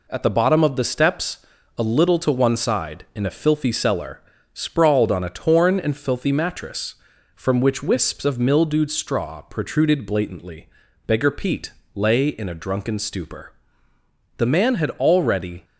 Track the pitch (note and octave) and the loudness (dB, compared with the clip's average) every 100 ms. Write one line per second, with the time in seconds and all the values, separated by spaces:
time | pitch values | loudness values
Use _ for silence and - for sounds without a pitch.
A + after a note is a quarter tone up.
0 | _ B2 A#2 G2+ A#2 D#3 D#3 C3 A#2+ - | _ -2 0 2 4 4 2 0 -4 2
1 | D#3 - - - _ _ _ - A2 A#2+ | 0 0 -10 -12 _ _ _ -4 0 2
2 | F3 E3+ D#3+ B2+ B2 A#2 - G#2 D#2+ D#2 | 4 2 0 2 2 2 -2 -2 -4 -12
3 | - A2 G2 - D3+ D3+ B2+ A2 A#2 F#2 | -14 -6 -6 0 0 2 0 0 -2 -2
4 | C#2 - _ _ _ - - - D#3+ C#3 | -6 -14 _ _ _ -12 -6 2 4 4
5 | G#2+ F#2+ F#2 - - E3 F3 G3 - C3+ | 4 0 -2 -4 2 4 4 2 -2 -4
6 | - B2 C#3 C#3 F3 - - - - - | -4 -2 0 0 -2 -6 -12 -10 -12 -14
7 | _ _ _ _ - B2 C3 C3+ D3 D#3+ | _ _ _ _ 0 2 2 0 -2 0
8 | - - C#3+ B2 B2 C#3+ D#3+ D3+ D3 - | 0 -2 -4 0 2 2 2 0 -2 -4
9 | - B2+ D#2 D#2 - - G2 D3 D#3 D3 | -4 -4 -4 -10 -10 -6 -2 0 2 2
10 | G2 G#2+ G#2+ E2+ F2 D#2+ - _ _ _ | 0 -2 -2 -6 -12 -16 -18 _ _ _
11 | - A2 C#3+ - G3 B2 - _ _ G2 | -2 2 2 0 -4 -4 -8 _ _ -2
12 | G#2+ A#2+ C#3+ - G2+ E2 F#2+ G2 G2+ G#2+ | 2 2 0 -4 -8 -6 -4 -4 -4 -4
13 | - F#2+ E2 - - _ _ _ _ _ | -6 -8 -10 -12 -16 _ _ _ _ _
14 | _ _ _ - A#2+ D#3 A#3 G#3+ D3 - | _ _ _ -2 0 2 2 0 -4 0
15 | C#3 F3+ C#3 G2 F2+ F2 _ | 2 4 2 0 -4 -12 _